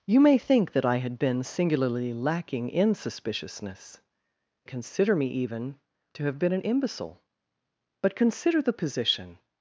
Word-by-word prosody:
You 220 +6 +5
may 285 -1 +9
think 245 - +2
that 135 -1 +1
I 125 0 +3
had 125 -1 -6
been 130 -3 0
singularly 130 -6 -1
lacking 130 0 -3
in 200 - +3
suspiciousness; 105 - -9 0.6
consider 135 - 0
me 140 -6 0
even 125 +1 -5 0.4
to 150 - -9
have 145 -1 -3
been 180 +2 +1
an 185 - 0
imbecile. 245 +5 -3 0.8
But 195 0 +1
consider 300 +8 +2
the 245 -4 0
position. 120 - -1
140 Hz, 145 wpm, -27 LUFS, 125-200 Hz, 0.8 s, may